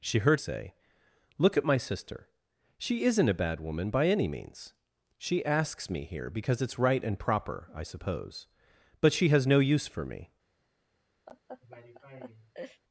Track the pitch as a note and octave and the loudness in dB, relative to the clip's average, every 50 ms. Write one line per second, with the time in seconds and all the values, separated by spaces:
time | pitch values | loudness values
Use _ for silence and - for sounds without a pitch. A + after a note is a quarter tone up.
0 | - - - A2+ G2 C#3 D#3 C#3+ - - B1+ G#1+ A1 - _ _ _ _ _ _ | -6 0 -2 2 4 4 2 2 0 -6 -8 -8 -8 -12 _ _ _ _ _ _
1 | _ _ _ _ _ _ _ - D3 G3 - C#3+ - C#3 C#3 B2 - - G2+ - | _ _ _ _ _ _ _ 2 2 4 4 2 2 2 0 0 0 -4 -8 -8
2 | - - - - - _ _ _ _ _ _ _ _ _ _ _ - - A#3+ A#3 | -8 -14 -16 -16 -16 _ _ _ _ _ _ _ _ _ _ _ -6 -4 -2 2
3 | A#3 B3 A3+ G#3+ E3 A2 F#2+ E2+ F2+ E2 D#2+ D#2 D#2 D#2+ D#2 D#2+ F#2 G#2+ G#2+ C3 | 2 2 4 6 4 4 4 2 0 -2 -2 -4 -4 -6 -4 -4 -4 0 0 2
4 | D3+ F3 G#3 G#3 B2 D#2+ C#2+ A1+ - - - - - - _ _ _ _ _ _ | 2 2 2 2 0 -2 -2 -6 -10 -14 -16 -18 -20 -20 _ _ _ _ _ _
5 | _ _ _ _ - - F3 F3+ - D3 D3 D#3 D#3 - - - - - F#2 D2 | _ _ _ _ -4 -2 -2 -2 0 0 0 0 0 -2 -6 -12 -8 -6 -6 -6
6 | C#2+ - F2+ D2 B1 B1 E2+ A2 - - B2 A#2 C3+ A#2 - - B2 B2+ C3+ C3 | -6 -6 -8 -8 -8 -6 -8 -4 0 0 0 0 -2 -6 0 2 2 2 2 2
7 | - A2+ G2+ - - - G#2+ G#2 - - - - E2+ - - D#2+ E2 - - F2 | 0 -2 -4 -2 0 0 0 0 -2 -4 -8 -8 -10 -14 -12 -12 -12 -10 -12 -8
8 | - G2+ F2 A#1+ G1+ G1+ - - - _ _ _ _ _ _ _ _ _ _ _ | -6 -4 -4 -4 -6 -10 -14 -18 -20 _ _ _ _ _ _ _ _ _ _ _
9 | - D#3 - - F#3 D3+ D3+ C#3+ B2+ C3 C#3 C#3+ C#3 C3+ D3+ C#3+ - - - - | 4 4 4 4 4 4 4 4 6 6 6 6 6 4 2 0 0 -4 -8 -8
10 | C#2+ C2 A1 - E2+ _ _ _ _ _ _ _ _ _ _ _ _ _ _ _ | -8 -8 -8 -12 -14 _ _ _ _ _ _ _ _ _ _ _ _ _ _ _
11 | _ _ _ _ _ - B3+ _ _ _ B3+ B3+ _ - - - - - - D#4 | _ _ _ _ _ -20 -20 _ _ _ -20 _ _ -20 -20 -20 -20 -20 -20 -20
12 | - C3+ C3+ C4 B3+ - - - - _ _ F3+ F3 - - _ _ _ | -20 -20 -18 -18 -18 -18 -18 -20 -20 _ _ -16 -16 -16 -16 _ _ _